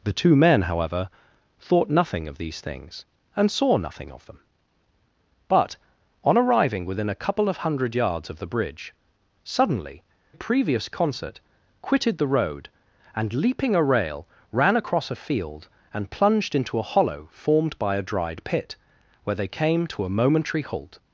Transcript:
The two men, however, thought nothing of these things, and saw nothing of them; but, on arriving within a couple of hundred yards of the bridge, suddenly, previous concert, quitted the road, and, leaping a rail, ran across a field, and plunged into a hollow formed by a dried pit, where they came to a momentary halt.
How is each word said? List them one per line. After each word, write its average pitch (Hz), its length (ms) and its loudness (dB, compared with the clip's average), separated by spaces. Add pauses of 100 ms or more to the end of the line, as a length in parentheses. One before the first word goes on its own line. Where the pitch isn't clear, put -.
The 101 100 -2
two 170 220 6
men, 143 280 6
however, 85 460 -2 (500)
thought 180 300 2
nothing 147 380 0
of 71 100 -12
these 80 220 -8
things, 69 460 -12 (300)
and 208 160 2
saw 262 260 2
nothing 73 340 -6
of 64 140 -20
them; - 140 -20 (1080)
but, 170 300 4 (460)
on 175 160 6
arriving 190 460 2
within 95 220 -2
a 101 140 -4
couple 208 260 0
of 190 100 -2
hundred 131 360 -2
yards 92 340 -2
of 80 120 -12
the - 80 -8
bridge, 95 480 -6 (480)
suddenly, 104 580 -2 (300)
previous 202 600 0
concert, - 500 -4 (400)
quitted 240 380 0
the 147 100 0
road, 87 400 -2 (480)
and, 110 160 -2
leaping 226 420 0
a 175 80 4
rail, 90 460 0 (240)
ran 151 240 4
across - 340 -2
a - 60 -6
field, 78 520 -6 (260)
and 104 160 -6
plunged 208 440 2
into 127 240 -2
a 107 100 -4
hollow 80 440 0
formed 156 460 0
by 98 180 0
a 101 60 -2
dried 87 420 -4
pit, - 320 -6 (480)
where 101 120 -2
they 98 120 -4
came 165 380 0
to - 180 -6
a 90 60 -4
momentary 143 520 0
halt. - 380 -10 (140)